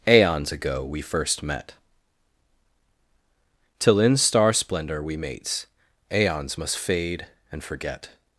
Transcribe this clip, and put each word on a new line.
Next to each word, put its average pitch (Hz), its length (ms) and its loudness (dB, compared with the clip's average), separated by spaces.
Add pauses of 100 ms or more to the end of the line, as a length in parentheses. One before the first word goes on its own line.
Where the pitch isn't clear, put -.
Aeons 87 440 6
ago 67 320 -4
we 73 180 -6
first - 420 -4
met. 73 320 -8 (2000)
Till 104 220 4
in 123 180 4
star 110 340 4
splendor 80 520 -4
we 78 120 -6
mates - 520 -8 (440)
Aeons 82 460 0
must - 220 -6
fade 87 480 -4 (260)
and 76 100 -10
forget. - 480 -10 (280)